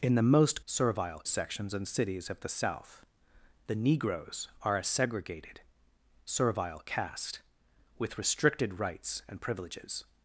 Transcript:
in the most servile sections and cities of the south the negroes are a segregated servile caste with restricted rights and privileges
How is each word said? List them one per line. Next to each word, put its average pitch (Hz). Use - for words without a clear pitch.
in 123
the 117
most 143
servile 92
sections 98
and 98
cities 95
of 95
the -
south -
the 113
negroes 110
are 104
a 92
segregated 104
servile 95
caste -
with -
restricted 107
rights -
and 101
privileges -